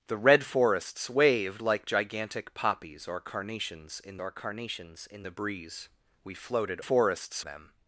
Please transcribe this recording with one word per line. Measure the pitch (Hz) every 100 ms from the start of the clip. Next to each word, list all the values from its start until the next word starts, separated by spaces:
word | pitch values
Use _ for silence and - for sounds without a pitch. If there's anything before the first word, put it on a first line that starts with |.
| -
The | 110
red | 120 143
forests | 135 135 120 92 - - -
waved | 127 147 120 95 104
like | 113 107
gigantic | - 104 104 107 110 117 -
poppies | - 110 98 82 76 -
or | 90
carnations | - 104 98 110 - 82 78 -
in | 98 95
or | 92
carnations | - 113 107 117 - 85 82 -
in | 104
the | 95
breeze. | 85 104 98 82 - - _ _ _
We | 95
floated | 90 - 120 98 90
forests | - 127 107 90 - -
them. | 76 73 78 _